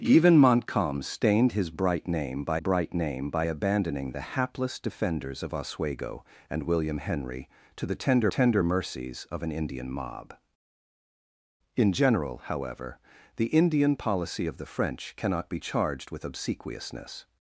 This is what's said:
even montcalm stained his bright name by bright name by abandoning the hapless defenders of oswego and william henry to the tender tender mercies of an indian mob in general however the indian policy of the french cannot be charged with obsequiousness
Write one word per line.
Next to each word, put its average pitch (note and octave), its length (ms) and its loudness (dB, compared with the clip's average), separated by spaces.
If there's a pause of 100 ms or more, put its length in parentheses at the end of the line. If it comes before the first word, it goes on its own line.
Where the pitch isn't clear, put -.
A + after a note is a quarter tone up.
even D#3 320 8
montcalm A2+ 680 6
stained A2+ 480 2
his F#2+ 180 0
bright F2 380 0
name C#2+ 360 -2
by D#2+ 140 0
bright F2+ 380 0
name C#2+ 360 -2
by D#2+ 140 0
abandoning D#2+ 720 -2
the - 240 -8
hapless B2+ 420 -4
defenders D#2+ 640 -4
of D#2 100 -6
oswego C#2 720 -6 (240)
and D2+ 140 -4
william D#2 360 0
henry C2+ 520 -6 (240)
to - 140 -8
the F#2 80 -2
tender B2 340 2
tender A2 340 4
mercies E2+ 680 -2
of E2 100 -6
an E2 100 -4
indian C2 380 -4
mob B1 460 -8 (1400)
in G#2 160 4
general F2 540 0
however B1+ 540 -6 (380)
the A2+ 100 0
indian D3+ 480 2
policy F#2+ 500 -4
of D2 140 -6
the D#2 80 -8
french - 480 -4
cannot F#2 340 -4
be E2+ 100 -4
charged D#2 540 -4
with D#2 140 -8
obsequiousness - 1000 -8 (200)